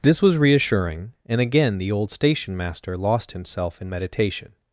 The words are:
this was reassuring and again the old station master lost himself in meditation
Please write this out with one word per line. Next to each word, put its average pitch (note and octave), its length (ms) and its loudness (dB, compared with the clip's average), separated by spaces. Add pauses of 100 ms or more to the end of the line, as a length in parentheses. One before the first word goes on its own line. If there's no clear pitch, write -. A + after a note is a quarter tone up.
this D3+ 180 4
was F#3 160 4
reassuring G#2+ 760 2 (120)
and A#2 160 0
again B2 360 2
the F#2+ 140 -2
old G#2 180 -2
station C#3+ 460 -2
master F2+ 400 -6
lost G#2 360 -2
himself F2+ 500 -6
in F#2+ 80 -10
meditation F#2 640 -4 (200)